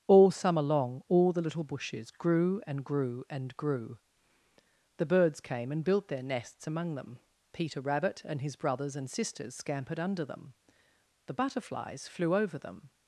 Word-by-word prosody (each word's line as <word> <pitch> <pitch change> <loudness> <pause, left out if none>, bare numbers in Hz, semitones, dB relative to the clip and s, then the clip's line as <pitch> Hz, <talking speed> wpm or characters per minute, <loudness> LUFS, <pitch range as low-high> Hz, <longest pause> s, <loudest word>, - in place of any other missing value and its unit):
All 195 -1 +12
summer 175 -3 +2
long 140 -3 +1
all 180 -1 +7
the 175 -1 0
little 165 0 -3
bushes 135 -5 -7
grew 175 +3 +2
and 140 -2 -5
grew 130 -3 -2
and 130 -3 -7
grew. 125 -6 -3 1.0
The 170 - 0
birds 170 -2 +5
came 125 -2 -5
and 155 +1 -2
built 200 +1 +3
their 135 -3 -4
nests 130 +2 -6
among 165 0 -3
them. 125 -2 -11 0.3
Peter 150 -4 -4
Rabbit 145 +7 0
and 150 -3 -5
his 145 -3 -5
brothers 140 +2 -2
and 135 -2 -6
sisters 205 - -5
scampered 150 +2 -5
under 175 -1 -2
them. 145 -2 -13 0.7
The - - -7
butterflies 250 - -4
flew 180 -1 +1
over 200 -8 +1
them. 140 0 -15
150 Hz, 165 wpm, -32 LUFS, 135-175 Hz, 1.0 s, All